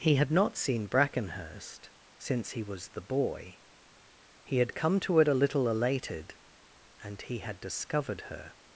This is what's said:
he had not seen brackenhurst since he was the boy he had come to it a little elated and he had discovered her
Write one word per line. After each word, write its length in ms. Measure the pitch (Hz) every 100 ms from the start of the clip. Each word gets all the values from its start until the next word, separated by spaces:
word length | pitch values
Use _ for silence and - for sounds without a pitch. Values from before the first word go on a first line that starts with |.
he 140 | 160
had 160 | 139 135
not 260 | 165 214 -
seen 300 | - 117 104
brackenhurst 1040 | 127 143 - 98 87 80 98 - - - - - -
since 360 | - 123 107
he 100 | 120
was 240 | 101 95 -
the 140 | -
boy 580 | 92 135 117 78 85 - - - - - - - - -
he 140 | - 127
had 160 | 120
come 260 | - 160 190
to 180 | - 165
it 80 | 151
a 80 |
little 340 | 135 139 147 120
elated 640 | 110 123 135 - 85 80 - - - - - - -
and 180 | 107 101
he 160 | - 120
had 220 | - 98
discovered 640 | 95 - - 151 139 95
her 340 | - 78 82 - -